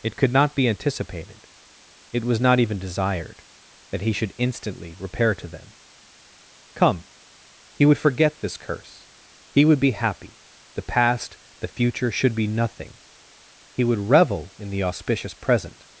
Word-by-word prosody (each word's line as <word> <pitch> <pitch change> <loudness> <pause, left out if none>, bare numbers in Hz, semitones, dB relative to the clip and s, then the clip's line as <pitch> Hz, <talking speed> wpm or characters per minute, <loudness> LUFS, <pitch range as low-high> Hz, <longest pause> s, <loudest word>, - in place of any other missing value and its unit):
It 115 -1 -4
could 135 -3 +2
not 145 +3 +4
be 135 -3 +3
anticipated, 110 -4 -5 0.6
it 120 -1 -3
was 120 -1 0
not 125 0 +5
even 110 -4 +1
desired, 95 -1 -4 0.5
that - - -5
he 110 +2 0
should 110 -1 -3
instantly 105 -9 -5
repair 105 +4 0
to - - -12
them. - - -17 1.0
Come, 85 - +2 0.7
he 145 - +4
would 145 0 +7
forget 150 +1 +2
this 95 -3 -6
curse, - - -11 0.4
he 145 +1 +5
would 155 -2 +6
be 140 0 +4
happy. 105 - -5 0.3
The - - -6
past, 120 -1 0 0.2
the - - -5
future, 120 0 -1
should 125 +2 +1
be 110 -1 -1
nothing; 115 +2 -4 0.7
he 125 - -1
would 120 -2 +1
revel 100 - +3
in 100 -2 -11
the 100 0 -3
auspicious 90 -1 -3
present. - - -1
115 Hz, 155 wpm, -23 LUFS, 100-125 Hz, 1.0 s, would